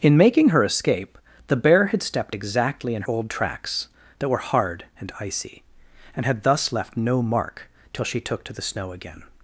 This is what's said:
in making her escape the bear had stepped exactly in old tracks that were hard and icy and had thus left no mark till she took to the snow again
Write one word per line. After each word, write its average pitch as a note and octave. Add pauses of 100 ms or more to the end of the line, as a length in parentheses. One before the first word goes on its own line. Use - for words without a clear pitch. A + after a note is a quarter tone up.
in D3
making B3
her D3+
escape - (260)
the C#3+
bear E3
had G3+
stepped -
exactly A#2
in G#2
old A2+
tracks - (300)
that C#3+
were B2+
hard F#2 (140)
and G2
icy - (540)
and B2+
had B2
thus C#3
left A2
no A#2+
mark A2+ (240)
till A#2
she -
took -
to -
the G2+
snow F#2
again F2 (180)